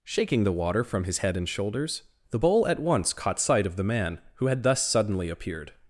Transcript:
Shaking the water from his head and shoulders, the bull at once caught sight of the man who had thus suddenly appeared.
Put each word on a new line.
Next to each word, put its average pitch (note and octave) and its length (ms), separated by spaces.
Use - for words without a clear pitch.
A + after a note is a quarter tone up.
Shaking D3+ 400
the G2+ 80
water F2 320
from G2 200
his F#2 160
head F#2+ 180
and F2 120
shoulders, G#2 560
the A2+ 100
bull F#3 320
at E3+ 120
once C#3+ 340
caught - 260
sight G#2+ 260
of F2+ 100
the F#2+ 80
man G2 360
who B2+ 120
had C3 140
thus C3 220
suddenly G2 460
appeared. D#2+ 420